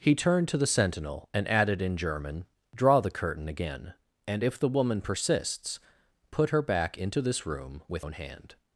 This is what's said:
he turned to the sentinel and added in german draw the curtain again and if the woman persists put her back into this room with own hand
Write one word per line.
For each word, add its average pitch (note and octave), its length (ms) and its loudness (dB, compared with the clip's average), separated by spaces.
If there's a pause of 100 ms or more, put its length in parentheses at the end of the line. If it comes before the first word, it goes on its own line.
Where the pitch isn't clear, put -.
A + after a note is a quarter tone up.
he D3 140 6
turned F3 320 4
to - 100 0
the C#3 160 2
sentinel E2+ 580 0
and G2+ 160 0
added G#2 320 4
in F#2 160 0
german D#2 500 -4 (280)
draw C3+ 280 6
the G2 100 -2
curtain D#2 360 -4
again D#2 460 -6 (320)
and G#2 160 -2
if B2 160 0
the C3 160 0
woman B2+ 260 2
persists - 800 -4 (520)
put D3+ 180 0
her D3+ 140 0
back F2 340 -2
into G2 240 -2
this B2+ 240 -2
room C#2 440 -8
with E2 180 -6
own D#2+ 120 -8
hand D#2+ 420 -14 (220)